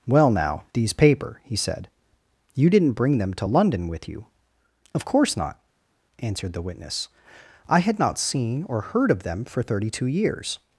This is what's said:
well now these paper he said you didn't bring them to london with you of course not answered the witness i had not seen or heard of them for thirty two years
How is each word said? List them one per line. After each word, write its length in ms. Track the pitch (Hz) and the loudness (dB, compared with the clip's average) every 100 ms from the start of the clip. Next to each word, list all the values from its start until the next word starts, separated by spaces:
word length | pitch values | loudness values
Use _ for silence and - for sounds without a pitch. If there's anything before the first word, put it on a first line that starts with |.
| - | 4
well 240 | 143 143 | 4 6
now 320 | 98 76 78 - | 4 0 -4 -6
these 200 | 123 113 | -2 -2
paper 480 | - 151 135 - - | 6 6 6 -2 -12
he 120 | - | -8
said 340 | 110 - - - _ _ _ _ _ _ | -4 -4 -6 -10 _ _ _ _ _ _
you 160 | - 160 | 2 4
didn't 240 | 202 156 | 6 4
bring 240 | 110 127 135 | 2 2 2
them 160 | 98 | 0
to 100 | 92 | -2
london 440 | 101 143 208 104 87 | 0 2 2 0 -4
with 200 | 82 - | -6 -10
you 180 | - - _ _ _ _ _ _ | -14 -16 _ _ _ _ _ _
of 100 | 156 | -8
course 320 | - 269 294 - | 0 2 2 0
not 220 | 76 - _ _ _ _ _ _ | -6 -8 _ _ _ _ _ _
answered 340 | 117 95 95 | -6 -4 -6
the 80 | 85 | -6
witness 460 | 87 85 73 - - _ _ - - _ - | -8 -10 -10 -10 -10 _ _ -20 -20 _ 2
i 120 | 175 | 2
had 200 | 185 214 | 2 0
not 180 | 117 - | -2 -2
seen 480 | - 143 113 127 185 | -4 -2 -2 -4 -4
or 140 | 117 | -6
heard 300 | - 233 262 | -2 -2 0
of 120 | 104 | 0
them 200 | 90 90 | -2 -6
for 180 | 120 - | -6 -6
thirty 280 | - 104 107 | -2 -2 -2
two 160 | - 127 | -4 -4
years 540 | 160 214 - - - _ | 0 -2 -2 -8 -12 _